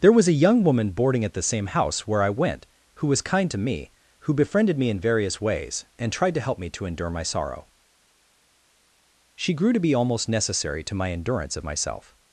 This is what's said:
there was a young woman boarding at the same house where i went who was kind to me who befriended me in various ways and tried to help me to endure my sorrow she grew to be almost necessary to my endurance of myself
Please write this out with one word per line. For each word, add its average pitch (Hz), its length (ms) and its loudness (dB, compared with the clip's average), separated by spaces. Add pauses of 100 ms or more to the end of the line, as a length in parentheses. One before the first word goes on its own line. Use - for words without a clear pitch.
there 190 100 10
was 226 160 6
a 180 60 4
young 190 300 6
woman 120 280 4
boarding 120 320 2
at 101 100 -4
the 92 100 -4
same 104 240 -2
house 92 400 -2
where 107 160 0
i 98 80 2
went 120 340 -4 (300)
who - 120 -4
was 139 140 0
kind 190 300 -2
to 104 60 -4
me 98 340 -4 (300)
who 156 120 -2
befriended 170 440 2
me 127 120 0
in 101 100 -2
various 107 400 0
ways 90 460 -4 (120)
and 113 140 -4
tried 180 220 0
to 156 80 -4
help 127 180 -6
me 87 120 -8
to - 140 -10
endure 85 240 -6
my 85 140 -6
sorrow 71 440 -6 (1700)
she - 180 -2
grew 190 200 2
to 233 60 2
be 165 160 2
almost 120 320 0
necessary 90 560 -2
to - 120 -6
my 92 160 -2
endurance 85 440 -4
of 82 100 -10
myself 76 540 -8 (160)